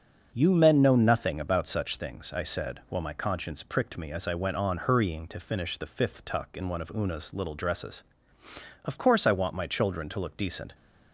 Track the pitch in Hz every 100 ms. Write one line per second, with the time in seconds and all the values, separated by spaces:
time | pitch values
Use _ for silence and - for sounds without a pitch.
0 | _ _ _ 117 170 175 160 147 139 127
1 | 110 117 - 76 73 92 80 82 71 -
2 | 73 58 - 78 80 - 71 65 _ 92
3 | 80 - 104 90 - 78 - - 117 -
4 | 78 82 - 85 95 80 98 87 - 123
5 | 98 78 82 - - 104 85 - 76 -
6 | 120 - - 80 73 78 92 85 82 113
7 | 98 78 - 98 85 76 87 87 53 -
8 | _ _ _ _ - - - - - -
9 | - 233 - 95 92 87 85 - 104 87
10 | 76 104 85 - 98 - - - _ _
11 | _